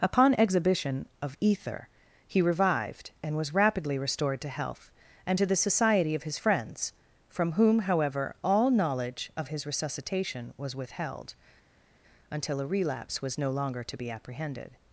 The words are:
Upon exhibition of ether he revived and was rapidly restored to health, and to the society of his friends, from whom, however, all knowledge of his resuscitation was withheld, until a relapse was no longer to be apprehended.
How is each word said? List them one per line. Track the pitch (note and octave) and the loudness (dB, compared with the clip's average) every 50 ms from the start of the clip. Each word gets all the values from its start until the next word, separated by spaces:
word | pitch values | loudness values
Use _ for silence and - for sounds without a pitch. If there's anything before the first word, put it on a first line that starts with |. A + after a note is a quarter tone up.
| - | 0
Upon | F#3+ - B3 C4 C#4 C4 | 2 4 6 6 6 6
exhibition | - A3 F#3 F#3 F3+ E3 F#3 F#3 - - C#3 C3 C3+ - - _ _ | 6 4 4 4 4 4 4 2 2 0 -2 -4 -4 -6 -8 _ _
of | - C#3 C3 _ | -8 -8 -4 _
ether | - G#3+ G#3 - - A#2+ G#2 - - - _ _ _ _ _ _ _ | 2 2 2 2 -2 -8 -8 -8 -10 -16 _ _ _ _ _ _ _
he | _ - F#3+ | _ 2 2
revived | F3 E3+ E3+ D#3+ G3 F#3+ D#3 A#2+ G#2+ - - - - - _ _ | 4 4 4 4 2 2 2 0 -2 -4 -8 -12 -18 -18 _ _
and | - D#3 D3+ | -6 -4 -2
was | D#3 D#3+ C#3+ D3+ | -2 -2 0 2
rapidly | F#3+ G3+ G#3+ G#3+ G3 D3+ D3 C#3+ C3+ | 4 4 4 2 0 -4 -2 -2 -2
restored | C3+ C3+ - - D3+ C#3 C3+ C3 | -2 -4 -2 0 0 -2 -2 -4
to | - C#3+ | -6 -8
health, | C3 - C3+ B2+ C3 - - - _ _ - - - - - | -6 -4 -6 -6 -6 -10 -16 -20 _ _ -20 -20 -20 -10 -2
and | F#3+ F#3+ | 0 2
to | F3+ G3+ | 2 2
the | F3+ G3 | 2 2
society | F#3 - G3+ - - A#3 A3 G#3+ G3 E3+ D#3 D#3 | 0 2 0 2 2 4 4 4 4 2 2 0
of | D3+ | -2
his | - D#3 - - | -4 -6 -8 -2
friends, | - A3+ G3 C3+ A2+ C3+ - - - - _ _ _ _ _ _ _ _ | 0 0 0 0 -2 -8 -10 -10 -10 -10 _ _ _ _ _ _ _ _
from | - - E3+ E3+ | -4 -2 -2 0
whom, | D#3 F3+ A3+ A3 A3 A3+ | 4 4 6 6 6 4
however, | G3 F#3+ F#3 D#3+ D3+ C#3+ C3+ C#3 C3+ - - _ | 2 2 2 2 2 0 0 -2 -4 -4 -6 _
all | - E3 G3 G#3 A#3+ C4+ | 0 2 2 4 4 4
knowledge | B3+ G#3+ F3 D3+ C3+ B2+ B2 B2 B2+ - - - _ | 4 4 2 2 0 -2 -2 -4 -6 -8 -12 -8 _
of | - D#3 - | -8 -6 -4
his | D#3 D3 - | -6 -6 -6
resuscitation | D3 C#3+ - D#3+ C#3+ - - - - G3 F#3 F#3+ - - B2+ A#2+ A#2+ - | -6 -4 -4 -4 -4 -6 -8 -6 -4 -2 -2 -2 -4 -6 -8 -10 -10 -10
was | - C#3+ C#3 B2 | -8 -8 -8 -6
withheld, | C3+ C3 - - - E3 C3+ - - - - - _ _ - - _ _ _ _ _ _ _ _ _ _ - - _ _ _ | -8 -8 -8 -6 -6 -6 -6 -6 -8 -12 -14 -16 _ _ -20 -20 _ _ _ _ _ _ _ _ _ _ -20 -20 _ _ _
until | F3 D3 - - C#3+ C#3 | -8 -6 -4 -2 -2 -2
a | C#3 | -2
relapse | C#3+ F#3 G3+ F#3 D3+ C3 A#2+ A#2 - - - | 0 0 0 0 0 -2 -4 -6 -8 -8 -6
was | - C3 - - | -4 -4 -2 -2
no | C#3+ C3+ | -2 0
longer | C3 C#3 C#3 C#3 B2 B2 A#2 | 0 0 -2 -2 -4 -6 -8
to | - - | -8 -8
be | A#2 B2 A#2+ | -8 -8 -8
apprehended. | A2+ A2 _ - A#2+ B2+ D#3+ D3+ C3+ A#2+ - - - _ _ _ | -8 -10 _ -12 -8 -6 -6 -6 -6 -8 -10 -12 -16 _ _ _